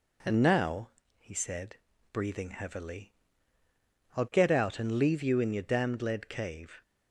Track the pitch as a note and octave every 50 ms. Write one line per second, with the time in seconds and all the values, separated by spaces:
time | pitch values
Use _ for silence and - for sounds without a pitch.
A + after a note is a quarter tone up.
0 | _ _ _ _ - - A2 A2 B2 E3 F#3+ E3+ F#2+ D#2+ E2 F#2+ A2+ - _ _
1 | _ _ _ _ _ - G2+ - - - F#2 F2 F#2 G#2 - _ _ _ _ _
2 | _ _ - A2 G2+ G2+ G2 - F#2 F#2 F#2+ - G2+ F2+ - F#2+ E2+ E2 F2 G2
3 | G2+ _ _ _ _ _ _ _ _ _ _ _ _ _ _ _ _ _ _ _
4 | _ _ - B2+ B2 - - F#3 F3+ E3+ E3 C3 A2 F#2+ - - A2+ A2+ A2+ A#2
5 | C#3 D3+ D#3+ D3+ C#3+ C3 B2+ B2 A#2+ A2 G#2+ G2+ F#2 - B2 B2 B2 B2 B2 A2+
6 | A#2+ A2+ A2+ G#2 - _ - - A2 F2+ D#2+ D#2 E2 - - - _ _ _ _
7 | _ _